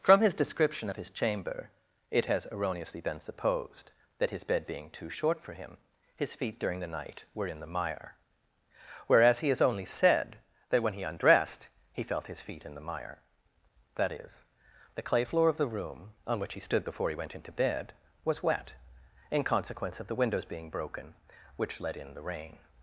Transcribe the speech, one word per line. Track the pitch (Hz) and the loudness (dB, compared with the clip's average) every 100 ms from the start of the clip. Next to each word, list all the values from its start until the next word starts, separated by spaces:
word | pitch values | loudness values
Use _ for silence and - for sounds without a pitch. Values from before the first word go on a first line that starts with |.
From | - 196 | 10 8
his | 214 | 8
description | - 147 - 151 - 104 | 4 -2 2 0 0 -6
of | |
his | 98 92 | -6 -8
chamber, | - 113 104 87 - - _ _ _ _ | -2 0 0 -4 -8 -10 _ _ _ _
it | 117 113 | -2 2
has | 98 - | -2 -2
erroneously | 101 98 87 80 85 | -2 -2 -2 -6 -6
been | 82 78 | -6 -6
supposed, | - - 113 85 - - - _ _ _ | -10 -2 -2 0 -4 -14 -20 _ _ _
that | 104 | -2
his | 95 | -2
bed | - 87 | -2 -2
being | 80 73 73 | 0 -8 -10
too | - 82 | -12 -10
short | - 156 165 | -2 -2 -2
for | - | -8
him, | 82 78 - _ _ _ | -12 -14 -16 _ _ _
his | _ 139 | _ -6
feet, | - 120 110 | -2 -6 -2
during | 98 90 | -2 -2
the | 85 | -4
night, | 80 73 - - | -6 -8 -14 -12
were | 110 98 | -6 -4
in | 78 | -4
the | 78 | -4
mire; | 90 85 76 - - _ _ _ _ _ _ - - - | -2 -2 -4 -12 -20 _ _ _ _ _ _ -20 -18 4
whereas | 120 120 120 | 8 8 6
he | 147 | 0
has | 127 | 4
only | 135 101 | 2 2
said, | 95 - 180 98 - - _ _ _ | -6 4 6 6 0 -12 _ _ _
that | 123 | 2
when | 113 | 2
he | 98 | -2
undressed, | 85 82 143 139 80 - - _ _ | -6 4 8 8 6 -8 -16 _ _
he | - | -8
felt | 113 82 - | -2 -4 -4
his | 87 | -10
feet | - 80 | -10 -10
in | 82 | -10
the | 73 78 | -10 -8
mire: | 80 53 - _ _ _ _ _ _ _ | -8 -8 -14 _ _ _ _ _ _ _
that | - 95 | -2 0
is, | 78 - - - _ - - - | -2 -10 -16 -20 _ -20 -20 -12
the | - | -10
clay | - 120 | 0 2
floor | 123 165 165 | 2 4 4
of | 156 | 2
the | 135 | -2
room, | 107 85 67 101 - | -2 -6 -8 -14 -14
on | - 113 | -4 -2
which | 98 | -2
he | 101 | -6
stood | - 110 | 0 0
before | 85 - 87 | 0 -2 -2
he | 78 | -2
went | 80 | -6
into | 85 - | -8 -10
bed, | - 127 71 - - _ _ | -2 0 0 -6 -16 _ _
was | - 151 | -4 0
wet, | 175 131 - - - - - _ - | 0 0 -4 -18 -20 -20 -20 _ -2
in | 147 | -2
consequence | 131 110 - 113 95 - | 2 2 0 -4 -6 -6
of | 101 | -6
the | |
windows | 117 123 98 | 0 2 0
being | - 82 82 | -4 -10 -6
broken, | 85 76 - 71 - - - - - | -6 -6 -8 -14 -18 -20 -20 -18 -6
which | 110 - | -6 -2
let | 85 76 | -6 -6
in | 69 | -10
the | 69 | -8
rain. | 80 82 78 - _ _ | -8 -8 -10 -16 _ _